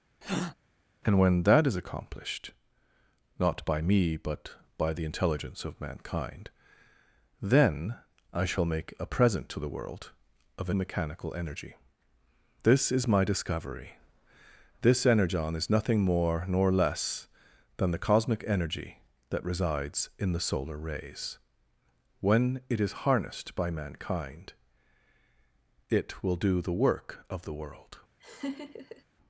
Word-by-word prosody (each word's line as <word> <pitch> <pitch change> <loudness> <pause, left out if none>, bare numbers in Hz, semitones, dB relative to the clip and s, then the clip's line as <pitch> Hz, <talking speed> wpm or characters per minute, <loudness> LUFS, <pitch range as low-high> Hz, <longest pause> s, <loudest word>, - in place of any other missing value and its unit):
And 100 -2 +5
when 90 -2 +6
that 155 - +8
is 125 -9 +2
accomplished, 90 - -7 0.9
not - - +1
by 75 0 0
me 90 -2 +3
but 75 -1 -7 0.2
by 80 0 +1
the 85 0 -5
intelligence 80 -1 -2
of - - -9
mankind, - - -7 0.9
then 110 - +4 0.4
I 90 +2 0
shall 90 -1 +1
make 80 -1 -3
a - - -5
present 120 -6 +3
to - - -6
the 75 - -4
world 70 - -9 0.5
of 95 -1 -5
a - - +1
mechanical 85 -4 -3
energy. 85 -4 -7 0.9
This 130 +3 +6
is 130 -1 +1
my 100 -2 +6
discovery. 80 - -3 0.9
This 125 +2 +6
Energon 90 -9 +3
is 80 +5 -2
nothing 110 0 +3
more 85 -2 +2
nor 95 0 +3
less 95 -1 +1 0.5
than 90 - +2
the 85 - -2
cosmic 110 +1 +3
energy 90 -7 -2 0.3
that - - -3
resides 85 -6 -1
in 95 -3 0
the 85 - -2
solar 75 -1 -2
rays. 75 -2 -7 0.8
When 125 +6 +3
it 115 -4 0
is 100 - -1
harnessed - - 0
by 85 -1 -1
mankind 75 -4 -7 1.4
it - - 0
will 90 -2 +1
do 90 -1 +2
the 90 0 -3
work - - 0
of - - -6
the 75 - -8
world. 75 -1 -12
90 Hz, 125 wpm, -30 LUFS, 80-105 Hz, 1.4 s, that